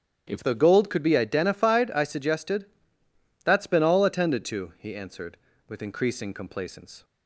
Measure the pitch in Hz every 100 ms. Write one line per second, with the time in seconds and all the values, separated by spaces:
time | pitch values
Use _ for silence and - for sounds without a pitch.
0 | _ _ - 104 135 117 160 196 214 170
1 | 147 147 110 147 180 196 226 226 247 147
2 | 147 147 139 156 - 202 196 _ _ _
3 | _ _ _ _ - 202 - 170 156 185
4 | 196 190 175 123 - 107 87 - 107 104
5 | 95 - 85 - _ _ _ 107 107 -
6 | 127 - 104 95 92 - 90 - - -
7 | _ _